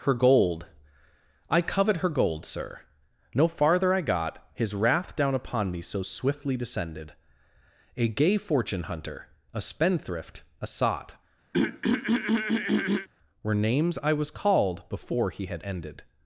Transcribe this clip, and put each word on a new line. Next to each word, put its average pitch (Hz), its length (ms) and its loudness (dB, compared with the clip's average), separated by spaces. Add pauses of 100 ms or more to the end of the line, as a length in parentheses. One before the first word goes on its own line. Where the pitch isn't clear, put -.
Her 135 140 2
Gold 113 500 4 (800)
"I 170 140 4
covet 196 360 0
her 175 120 0
gold, 98 340 0
sir," 60 380 -6 (540)
no 147 120 4
farther 175 460 2
I 190 80 0
got, 87 540 -2
His 104 180 0
wrath 120 420 0
down 139 200 2
upon 113 340 -2
me 87 140 -4
so - 180 -2
swiftly 131 560 -2
descended, 82 560 -6 (840)
A 117 100 2
gay 160 300 2
fortune 110 460 -2
hunter, 78 440 -8 (240)
a 110 80 -4
spendthrift, 143 840 -2 (180)
a - 60 -4
sot, 104 500 -2 (2250)
Were 107 120 0
names 131 480 2
I 151 100 0
was 147 160 -2
called 101 600 0
before 104 420 -2
he 98 140 -6
had 87 180 -8
ended. 85 420 -8 (220)